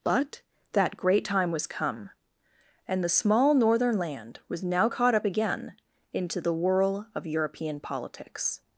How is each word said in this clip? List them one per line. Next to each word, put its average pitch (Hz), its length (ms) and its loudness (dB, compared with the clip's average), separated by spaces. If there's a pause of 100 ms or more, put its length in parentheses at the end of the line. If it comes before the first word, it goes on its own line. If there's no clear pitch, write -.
But 247 380 0 (320)
that 190 240 2
great 202 280 2
time 185 260 0
was 160 160 -4
come; 117 440 -6 (760)
and 185 160 0
the 175 60 0
small 240 440 4
northern 233 440 4
land 135 420 -6 (100)
was 170 140 -6
now 180 260 2
caught 240 280 2
up 214 120 0
again 202 520 -2 (360)
into 180 300 -4
the 170 120 0
whirl 190 600 2
of 160 120 -6
European 156 540 -4
politics. - 840 -8 (160)